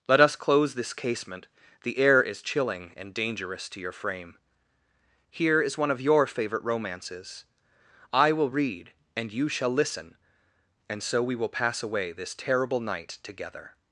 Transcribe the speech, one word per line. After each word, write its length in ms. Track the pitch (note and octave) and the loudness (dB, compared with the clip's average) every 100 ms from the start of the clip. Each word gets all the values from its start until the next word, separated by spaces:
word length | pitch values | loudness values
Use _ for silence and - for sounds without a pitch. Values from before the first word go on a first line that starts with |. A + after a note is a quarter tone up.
| - | 6
Let 140 | C3+ | 8
us 140 | D3 | 8
close 400 | - - C#3+ D3 | 6 4 4 4
this 180 | B2 A2+ | -2 -8
casement; 520 | - A#2+ A#2 - F#2 - _ _ _ | -6 -4 -4 -8 -14 -16 _ _ _
the 160 | A#2+ A#2+ | -6 2
air 240 | C#3 C3+ | 6 6
is 180 | A#2+ G2+ | 4 -4
chilling 500 | - D3+ B2 F2+ F2 - | -4 -2 -2 -4 -10 -14
and 160 | G2 | -8
dangerous 560 | F#2+ A2+ G#2+ F#2 F#2 - | -4 -4 -4 -6 -8 -10
to 100 | G2+ | -8
your 120 | F2+ | -10
frame. 440 | - G#2 F#2 F2 - _ _ _ _ _ _ _ _ _ | -6 -6 -6 -12 -20 _ _ _ _ _ _ _ _ _
Here 320 | - D#3+ D#3 | -2 2 4
is 160 | C#3+ - | 2 0
one 140 | D3 | 0
of 100 | B2+ | 0
your 240 | C3+ D3+ | 4 4
favorite 380 | C3+ - G#2+ A2 | 4 0 -2 -2
romances. 840 | A#2 A#2 G#2 F2+ - F2+ F2 - _ _ _ _ _ _ - | -2 -2 -4 -8 -10 -12 -14 -18 _ _ _ _ _ _ -2
I 180 | B2+ D3+ | 4 4
will 180 | D#3 C#3 | 4 0
read, 440 | C3+ C#3 F2+ E2+ _ _ - | 0 -2 -4 -16 _ _ -8
and 160 | A2+ | -6
you 160 | A2 D3 | -4 -4
shall 220 | - B2+ | 0 0
listen; 460 | B2+ D3+ - D#2+ _ _ _ _ _ _ _ _ | 2 0 -4 -12 _ _ _ _ _ _ _ _
and 140 | G#2+ | -8
so 180 | - B2 | -2 0
we 140 | A#2+ | 0
will 140 | A#2+ A2 | -2 -4
pass 340 | - A#2+ - | -2 -2 -2
away 300 | A2 G#2+ F2+ | -4 -4 -4
this 240 | F2 F2+ - | -8 -12 -10
terrible 440 | - B2+ C3 B2+ | -2 0 0 -2
night 380 | A2+ F2+ E2 - | -4 -6 -10 -16
together." 500 | - F#2+ F2 - D2+ _ _ | -16 -12 -12 -12 -18 _ _